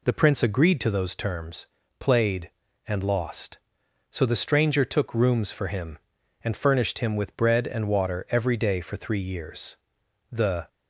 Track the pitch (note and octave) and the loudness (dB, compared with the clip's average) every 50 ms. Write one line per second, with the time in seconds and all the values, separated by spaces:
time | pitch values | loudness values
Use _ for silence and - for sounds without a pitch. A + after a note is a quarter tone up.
0 | _ - A2+ - - D3+ C#3+ - - A2 G#2 B2 D#3 F#3 F#3 B2+ - A#2 G2 G2 | _ -2 2 4 4 4 6 4 2 2 4 4 4 4 4 2 0 0 0 0
1 | F#2 F2+ - - - G2+ F2+ E2+ E2 D#2+ E2 - - _ _ _ _ _ _ _ | -2 -2 -4 -4 -4 -4 -4 -4 -8 -8 -10 -10 -12 _ _ _ _ _ _ _
2 | - - B2+ A#2+ A2+ G#2 F#2+ F#2 F2 - _ _ _ _ _ _ _ - G#2+ G2 | 2 2 4 4 4 2 0 -4 -8 -12 _ _ _ _ _ _ _ -4 -2 -2
3 | F#2+ G2+ G2+ F#2 E2 D2+ - - - - - _ _ _ _ _ _ _ _ _ | 0 0 0 -2 -2 -4 -6 -6 -6 -8 -10 _ _ _ _ _ _ _ _ _
4 | _ _ - - C3+ A2+ A#2 - - - D3+ D3 D#3 D#3 C#3 D3 C3 - - D3+ | _ _ -2 -2 0 2 2 -2 0 2 2 2 2 2 2 0 0 2 0 0
5 | C3 - - A#2 A#2+ B2+ B2 A#2 G#2+ - - - G#2 F2 F#2+ F#2+ E2+ E2 D#2 - | 0 0 2 2 4 4 4 2 0 -2 -4 -6 -6 -4 -4 -6 -6 -8 -12 -16
6 | _ _ _ _ _ _ _ _ _ A#2 G#2 - - C#3+ C3+ C3 A2+ - - - | _ _ _ _ _ _ _ _ _ -6 -4 0 2 2 4 4 2 0 -2 -2
7 | A#2+ A2 G#2+ G#2 G2+ - _ - A#2 A2+ A#2 A#2+ B2 - - A2+ G#2+ G#2 G#2 G2+ | -2 -2 0 -2 -2 -4 _ 0 2 2 2 2 0 -2 -4 -4 0 0 2 0
8 | F#2+ F2+ F2+ F#2 F#2+ - - A#2+ A2+ B2+ B2 A2 A2+ G#2 F#2+ F2+ E2 - - F2+ | 0 0 -2 -6 -4 -2 -2 0 0 0 0 0 0 0 0 -2 -4 -6 -10 -10
9 | - - G#2+ G2+ F#2 F#2 F#2+ F2 D#2 - - - - - - _ _ _ _ _ | -4 -4 -4 -4 -2 -4 -6 -6 -8 -10 -8 -8 -8 -8 -8 _ _ _ _ _
10 | _ _ _ _ _ _ A#2+ A2+ A2 G2 F2+ E2+ D#2+ _ _ _ _ | _ _ _ _ _ _ -2 0 0 0 0 -2 -6 _ _ _ _